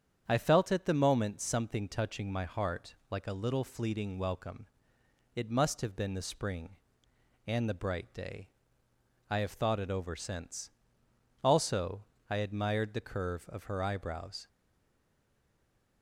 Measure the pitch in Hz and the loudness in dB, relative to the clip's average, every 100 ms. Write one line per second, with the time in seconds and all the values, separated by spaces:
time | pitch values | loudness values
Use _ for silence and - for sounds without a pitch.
0 | _ _ - 117 - 160 185 185 - 151 | _ _ 0 2 6 6 6 0 2 4
1 | 139 131 104 101 - 120 113 113 101 - | 6 6 2 -2 -2 -2 0 -4 -4 -2
2 | 107 - 101 95 90 - 98 87 - - | -2 -2 -4 -2 -4 -2 -2 -2 -10 -20
3 | _ 98 - 95 117 135 123 - 113 110 | _ -6 -4 -2 0 0 -2 -2 -2 0
4 | 104 92 92 92 95 95 104 _ _ _ | -2 0 0 -2 -6 -12 -16 _ _ _
5 | _ _ _ - 113 120 151 - 117 95 | _ _ _ -6 0 4 4 2 -4 -2
6 | 101 95 - - 104 87 82 101 _ _ | -2 -2 -4 -4 -2 -2 -8 -16 _ _
7 | _ _ _ _ - 117 113 92 98 90 | _ _ _ _ -2 0 0 0 0 -2
8 | 85 - - - 90 _ _ _ _ _ | -4 -8 -8 -10 -14 _ _ _ _ _
9 | _ _ _ 104 101 - 113 107 92 95 | _ _ _ 0 0 0 2 2 0 -2
10 | 87 82 - 90 - - - _ _ _ | -2 -6 -6 -6 -6 -10 -12 _ _ _
11 | _ _ _ _ 131 156 - 104 90 98 | _ _ _ _ 6 6 6 0 0 -6
12 | - _ _ 104 104 104 104 107 107 107 | -12 _ _ -2 0 0 2 2 0 -4
13 | - 101 90 87 - 104 - 98 95 98 | -4 -4 -2 -4 -8 -12 -6 -2 0 -2
14 | 87 82 92 - - _ _ _ _ _ | -4 -6 -8 -12 -14 _ _ _ _ _
15 | _ _ _ _ _ _ _ _ _ _ | _ _ _ _ _ _ _ _ _ _